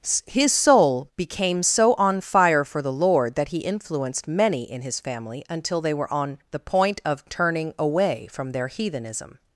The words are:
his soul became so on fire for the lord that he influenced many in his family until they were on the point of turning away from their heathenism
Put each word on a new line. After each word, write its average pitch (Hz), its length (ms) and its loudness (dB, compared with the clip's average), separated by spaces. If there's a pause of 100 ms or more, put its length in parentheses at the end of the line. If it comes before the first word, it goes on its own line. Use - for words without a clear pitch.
(240)
his 277 260 2
soul 143 640 4
became 180 460 -2
so 226 320 4
on 196 280 0
fire 170 440 4
for - 160 -6
the 139 100 -2
lord 139 440 2
that 147 140 -2
he 170 100 -6
influenced 151 680 -6
many 175 360 0
in 127 180 -10
his 127 180 -8
family 117 480 -10
until 165 320 -4
they 156 140 0
were 143 180 -4
on 143 280 -4 (100)
the 147 100 -8
point 196 460 0
of 151 240 -2
turning 165 480 -2
away 156 540 0
from 131 200 -8
their 127 160 -4
heathenism 127 680 -8 (180)